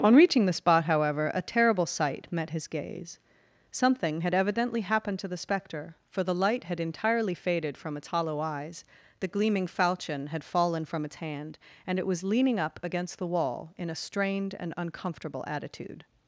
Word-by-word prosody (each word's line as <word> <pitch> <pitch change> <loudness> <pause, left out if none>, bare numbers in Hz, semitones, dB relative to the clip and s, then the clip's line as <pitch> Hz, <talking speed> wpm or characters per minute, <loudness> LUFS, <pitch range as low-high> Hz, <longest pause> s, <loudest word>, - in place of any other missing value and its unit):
On 215 +3 +10
reaching 275 - +9
the 180 - +3
spot, 165 -1 +5
however, 155 -1 +2
a 185 - 0
terrible 230 -6 +4
sight 150 -3 -2
met 165 -2 -2
his 160 0 -4
gaze. 170 +3 -8 0.5
Something 225 -12 +2
had 180 +1 0
evidently 230 +5 +2
happened 210 -1 0
to 195 - -5
the 180 -1 -6
spectre, 165 -4 -5
for 190 - -1
the 180 0 0
light 200 +7 +2
had 175 0 -5
entirely 205 +5 0
faded 165 -5 -2
from 155 -2 -7
its 145 - -10
hollow 160 -3 -1
eyes, 155 +2 -5 0.3
the 190 - -2
gleaming 200 0 +1
falchion 175 -5 0
had 155 -1 -6
fallen 170 -2 +1
from 155 -1 -4
its 150 - -10
hand, 155 -1 -8 0.3
and 185 0 -1
it 185 - -2
was 185 -2 -1
leaning 230 +3 +3
up 155 0 -3
against 175 0 -4
the 180 - -3
wall 170 -1 -2
in 175 -2 -5
a 160 - -5
strained 195 +1 -2
and 170 -2 -7
uncomfortable 175 0 -6
attitude. - - -8
175 Hz, 185 wpm, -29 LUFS, 160-195 Hz, 0.5 s, On